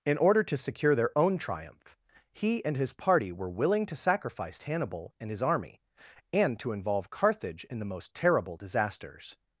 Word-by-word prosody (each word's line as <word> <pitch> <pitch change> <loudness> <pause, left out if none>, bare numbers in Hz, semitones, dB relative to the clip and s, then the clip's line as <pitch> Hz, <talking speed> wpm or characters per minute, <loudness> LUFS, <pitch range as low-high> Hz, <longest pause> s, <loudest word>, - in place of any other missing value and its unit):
In 145 0 +2
order 200 +8 +6
to 150 -7 -2
secure 145 +2 +2
their 115 +2 +1
own 175 +6 +4
triumph, - - -8 0.4
he 225 +1 -1
and 150 0 0
his 135 -1 -1
party 175 - +3
were 90 +1 -7
willing 210 - +2
to 175 -6 -8
sacrifice 180 +7 -1
Hannibal 155 -1 -5
and 110 - -9
his 105 -2 -5
army, - - 0 0.5
and 115 -4 +3
to 120 - -3
involve 100 -2 -3
Carthage 215 +2 0
in 125 - -9
the 105 -2 -6
most 90 -2 -10
terrible 170 - +2
disasters. 100 +2 -4
145 Hz, 175 wpm, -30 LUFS, -, 0.5 s, order